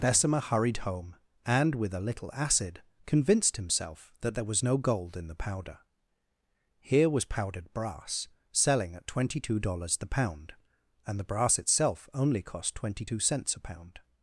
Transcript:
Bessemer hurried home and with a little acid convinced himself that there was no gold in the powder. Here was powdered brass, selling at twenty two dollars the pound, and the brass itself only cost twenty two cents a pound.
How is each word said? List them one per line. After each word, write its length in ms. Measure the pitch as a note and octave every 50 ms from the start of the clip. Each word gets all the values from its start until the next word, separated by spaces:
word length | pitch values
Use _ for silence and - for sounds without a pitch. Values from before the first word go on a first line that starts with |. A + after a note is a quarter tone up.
Bessemer 380 | B2+ B2+ B2 - - D3+ D3+ D3+
hurried 380 | - - A#2+ A2 A2+ A#2+ A2+
home 380 | - - G2+ F#2 F2+ F2 F2+ E2+ - _ _ _ _ _
and 300 | - A#2+ C3 D3 D#3+ C#3+
with 180 | A#2+ A2 F#2+ F#2
a 60 | F2+
little 320 | F#2+ A2+ A2+ - - - -
acid 480 | C3 D3+ C#3+ - - G#2+ F2+ E2+ - - _ _ _ -
convinced 520 | - - D3+ C3+ F3+ G#3 A3+ - - -
himself 580 | - F2 E2 - - F#2 E2 D#2+ - - - - _
that 120 | - A#2+ G#2+
there 100 | A#2 A2+
was 200 | G#2 A2 G2 B2+
no 120 | B2 C3
gold 400 | C#3 B2+ C3 A#2 G2 F2 F2 F2
in 120 | F2+ E2+
the 80 | D#2+ E2
powder. 420 | - - - G2 F#2+ F2+ - D2+ - _ _ _ _ _ _ _ _ _ _ _ _ _ _ _ _ _ _ _ _
Here 280 | _ - C3 C#3+ D#3+
was 160 | E3 D3+ B2 -
powdered 480 | - - - G2+ G2 F#2 F#2 E2+ -
brass, 560 | _ A2+ A2+ G#2+ E2+ - - - - - - - - _ _ _
selling 440 | - - - D3 C#3 B2+ G2 E2+ E2+
at 100 | F2 _
twenty 340 | - - C3 B2+ B2+ - B2+
two 200 | - - A2 G#2+
dollars 380 | G#2+ G#2 F2+ F2 F2 E2+ -
the 100 | - -
pound, 480 | - - C#3 C3 G2 D#2+ D2+ D#2 - - _ _ _ _ _ _ _ _ _ _
and 140 | - G2+ G2+
the 40 | F#2+
brass 360 | - G2+ G#2+ A#2+ B2 - -
itself 500 | E2+ - - - D#3 C3+ F#2+ - - - -
only 260 | C3+ C3+ D3 C3 G2
cost 320 | F2 - - F2 - - -
twenty 320 | - - G#2+ G2 -
two 160 | A2 - A#2 G#2+
cents 380 | - - D3+ C3 - - -
a 40 | -
pound. 380 | - - F2 D#2+ E2+ F2+ - - _ _ _ _